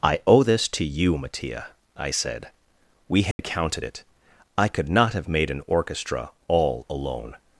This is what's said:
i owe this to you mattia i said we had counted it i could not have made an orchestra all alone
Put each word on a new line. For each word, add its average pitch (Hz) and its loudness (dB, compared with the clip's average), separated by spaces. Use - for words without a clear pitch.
i 76 2
owe 117 10
this 113 2
to - -2
you 78 0
mattia 65 -10
i 71 -6
said - -6
we 95 4
had 98 -4
counted 80 -4
it - -10
i 104 4
could 73 -2
not 117 4
have 87 -4
made 78 0
an 69 -6
orchestra 73 -2
all 73 2
alone 65 -6